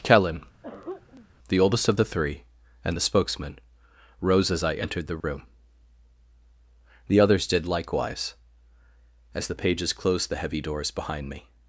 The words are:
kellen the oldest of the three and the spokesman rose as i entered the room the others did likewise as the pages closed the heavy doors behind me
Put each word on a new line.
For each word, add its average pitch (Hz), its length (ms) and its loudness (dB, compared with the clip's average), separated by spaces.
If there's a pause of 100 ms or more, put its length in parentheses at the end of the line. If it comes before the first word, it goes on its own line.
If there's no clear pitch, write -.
kellen 90 380 4 (1080)
the 92 100 4
oldest - 280 4
of 104 100 2
the 107 100 2
three 76 380 -4 (400)
and - 140 -2
the 87 40 -6
spokesman - 580 0 (640)
rose 92 320 4
as 82 100 0
i 80 120 0
entered 80 340 -6
the 82 80 -4
room 73 260 -6 (1700)
the 101 100 4
others 101 280 4
did 85 200 0
likewise 85 680 -4 (1000)
as - 140 -4
the - 80 -4
pages 90 400 -2
closed 92 340 -2
the 76 100 -6
heavy 78 220 -6
doors 73 300 -6
behind 73 380 -8
me 67 180 -14 (220)